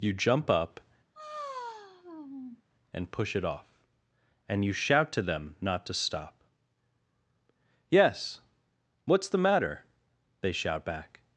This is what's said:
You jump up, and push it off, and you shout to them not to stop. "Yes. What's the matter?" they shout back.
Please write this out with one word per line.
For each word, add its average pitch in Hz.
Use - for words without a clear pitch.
You 104
jump 123
up, 85
and 90
push -
it 90
off, 76
and 101
you 98
shout 151
to -
them 80
not 92
to 92
stop. -
"Yes. 170
What's 190
the 190
matter?" 180
they 95
shout 80
back. 80